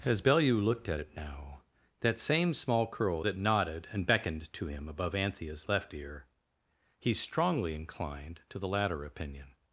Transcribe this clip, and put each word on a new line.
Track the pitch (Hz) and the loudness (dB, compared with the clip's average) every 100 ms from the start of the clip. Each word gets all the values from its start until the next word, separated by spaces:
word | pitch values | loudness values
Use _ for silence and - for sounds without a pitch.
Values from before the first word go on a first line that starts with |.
As | 131 110 | 2 4
Bellew | 131 156 143 113 | 6 6 6 4
looked | 104 120 - | 4 0 -2
at | 78 | -4
it | 73 - | -4 -10
now, | 76 71 69 69 _ _ _ _ | -10 -10 -12 -16 _ _ _ _
that | 117 110 | 0 0
same | - 156 175 | 2 2 2
small | 147 - 117 113 | 0 2 2 2
curl | - 104 82 | 0 0 2
that | 98 95 | 0 2
nodded | 104 107 85 80 - | 2 4 2 -4 -4
and | 98 95 | -2 2
beckoned | 113 - 80 78 | 2 2 -4 -8
to | - 80 | -8 -6
him | 71 76 | -6 -8
above | 76 90 | -4 -2
Anthea's | 98 90 - 80 80 - | 0 -2 -4 -10 -8 -2
left | 101 - | -2 -2
ear, | 76 71 73 - _ _ _ _ _ _ _ | -12 -10 -14 -16 _ _ _ _ _ _ _
he | 120 | 0
strongly | 110 - - 175 156 85 78 | 0 0 2 2 2 0 -4
inclined | 80 - 78 73 76 85 _ | -8 -6 -6 -6 -12 -14 _
to | 98 | -6
the | 95 | -2
latter | 101 101 80 | 0 0 -2
opinion. | 73 - 76 67 67 _ _ | -6 -8 -10 -10 -16 _ _